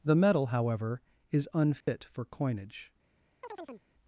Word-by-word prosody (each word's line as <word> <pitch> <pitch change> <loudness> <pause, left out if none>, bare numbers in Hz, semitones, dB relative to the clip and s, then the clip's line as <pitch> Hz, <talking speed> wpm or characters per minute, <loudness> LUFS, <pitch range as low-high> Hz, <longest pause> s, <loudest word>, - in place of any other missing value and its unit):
The 155 +1 +5
metal, 170 -5 +6
however, 120 -1 -1 0.3
is 145 -2 +1
unfit 150 -4 0
for 125 - -9
coinage. 115 -5 -6
130 Hz, 105 wpm, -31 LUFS, 115-150 Hz, 0.3 s, metal